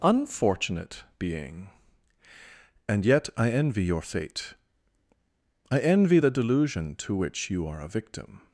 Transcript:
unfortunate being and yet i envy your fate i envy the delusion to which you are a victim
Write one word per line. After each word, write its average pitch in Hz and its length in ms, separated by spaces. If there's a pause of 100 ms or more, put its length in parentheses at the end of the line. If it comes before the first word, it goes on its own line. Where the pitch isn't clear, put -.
unfortunate 107 1000 (140)
being 82 540 (1160)
and 104 160
yet 135 320
i 113 160
envy 123 320
your 85 180
fate - 520 (1160)
i 135 80
envy 175 400
the 139 180
delusion 120 640
to - 180
which 92 340
you 90 160
are 78 160
a 73 60
victim 95 540 (140)